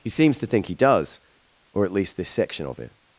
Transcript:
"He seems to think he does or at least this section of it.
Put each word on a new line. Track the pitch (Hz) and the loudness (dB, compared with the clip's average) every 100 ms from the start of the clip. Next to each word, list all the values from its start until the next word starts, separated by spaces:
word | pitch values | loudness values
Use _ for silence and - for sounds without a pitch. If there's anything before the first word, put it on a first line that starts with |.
"He | 113 | -4
seems | - 156 131 | 2 2 2
to | 113 | 0
think | 113 92 | 0 0
he | |
does | 87 135 110 71 - _ _ _ _ _ | 2 4 4 0 -12 _ _ _ _ _
or | - 98 | -2 0
at | |
least | 98 92 - | 0 -2 -4
this | 87 | -4
section | - 78 - 69 | -2 -4 -4 -10
of | 64 | -10
it. | 58 _ _ | -14 _ _